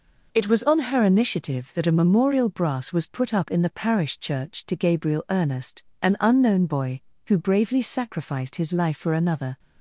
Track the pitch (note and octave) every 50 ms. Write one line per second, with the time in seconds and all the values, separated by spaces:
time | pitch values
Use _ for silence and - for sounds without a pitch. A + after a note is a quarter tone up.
0 | _ _ _ _ _ _ _ A3+ G3+ G3+ A#3 G#3+ - C#4 D#4 D#4+ C4 A#3 C4+ C4
1 | A3 F#3+ F#3+ G#3 B3 - - F3 - - C3+ B2+ B2+ - _ F3 D#3+ E3+ E3 E3
2 | E3+ F3 F#3+ A3+ B3+ C#4 C#4 C4 B3 G#3+ - - F3 D#3 C3+ C3 B2+ - - E3+
3 | - - - - B3+ - A3+ G3 E3 - - F3 E3+ F3 _ - - A3+ A3+ G#3
4 | D#3+ C3+ - - - - D3 C3 C3 - - - - - F#3 E3 - F3 E3+ D#3+
5 | - D#3 D3+ D3+ - - F#3+ F#3+ E3+ C#3+ C3 B2+ C3 - - - _ - _ _
6 | - F#3 G3+ - G3+ A3 B3 C4 B3+ A#3 G3+ F#3 F3+ D#3 D#3+ C#3 C3+ B2+ B2+ C3+
7 | _ - - _ _ - G#3+ E3+ - F#3+ F#3+ G3+ A3+ - B3+ C4 A#3 - - C#4
8 | A#3+ - - E3 - - C#3+ C3 C3 C3 - - E3 D3 F3+ F3 F3 D#3+ D3+ -
9 | - E3+ D#3+ D#3+ E3+ F3 E3 D3 C#3 C3 C3 _ _ _ _ _